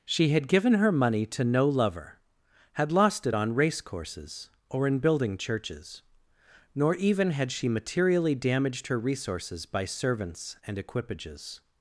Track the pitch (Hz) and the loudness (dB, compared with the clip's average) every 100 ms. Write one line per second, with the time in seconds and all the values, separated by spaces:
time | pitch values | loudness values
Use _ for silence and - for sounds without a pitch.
0 | - - 156 156 135 185 233 214 214 156 | -4 2 4 2 4 2 4 4 4 4
1 | 123 110 107 - 120 127 143 135 110 85 | 2 2 -2 -2 2 4 4 2 0 -2
2 | 76 - _ _ _ _ _ - 151 175 | -16 -20 _ _ _ _ _ -4 0 4
3 | 208 - 131 107 110 117 156 - - 90 | 2 2 -2 0 0 2 0 -2 -10 -10
4 | 78 80 76 - - _ _ 131 139 135 | -10 -12 -14 -16 -18 _ _ -2 0 2
5 | 156 156 117 95 - 110 - 76 76 - | 2 2 0 -4 -4 -4 -6 -14 -16 -20
6 | _ _ _ _ _ - _ 139 147 180 | _ _ _ _ _ -20 _ 0 0 2
7 | 196 196 190 143 131 - 127 110 - 175 | 2 4 2 0 -2 -2 0 0 -2 0
8 | 180 180 165 135 127 131 139 127 - 123 | 4 4 2 0 0 2 0 -4 -4 -2
9 | 120 135 - 90 - 87 - 101 95 - | 0 -2 -4 -6 -6 -10 -6 -4 -4 -2
10 | 131 117 92 82 - - - 101 - 123 | -2 0 -4 -8 -14 -12 -8 -8 -4 -6
11 | - 85 80 73 - - _ _ | -6 -10 -10 -14 -16 -18 _ _